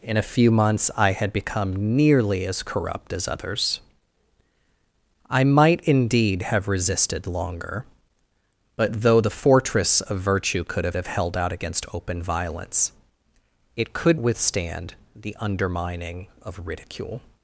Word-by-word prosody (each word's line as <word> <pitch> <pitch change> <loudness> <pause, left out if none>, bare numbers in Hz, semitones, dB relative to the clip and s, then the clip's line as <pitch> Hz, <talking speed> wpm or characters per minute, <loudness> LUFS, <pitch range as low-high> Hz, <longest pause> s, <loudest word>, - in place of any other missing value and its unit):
In 110 -1 -4
a - - +4
few 120 +2 +3
months 110 -1 +3
I 100 -3 +4
had 100 +1 -3
become 100 +1 -3
nearly 125 -11 +4
as 95 0 -4
corrupt - - -6
as - - -4
others. - - -2 1.5
I 130 0 +3
might 150 +5 +6
indeed 120 - +2
have 105 -4 -1
resisted 95 -2 0
longer; 90 -1 -7 0.9
but 110 -1 -1
though 115 -1 +6
the 110 - 0
fortress 130 +3 +4
of 105 -2 -6
virtue 100 -1 0
could 85 - -5
have 90 0 -3
have 90 0 -5
held 85 +1 -3
out 90 0 -2
against - - -4
open 85 -1 -7
violence, 85 -1 -2 0.8
it 115 -1 -4
could 170 -1 +2
withstand 100 -7 -2 0.2
the 105 -1 -11
undermining 90 -3 -5 0.2
of - - -13
ridicule. - - -10
100 Hz, 135 wpm, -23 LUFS, 90-115 Hz, 1.5 s, might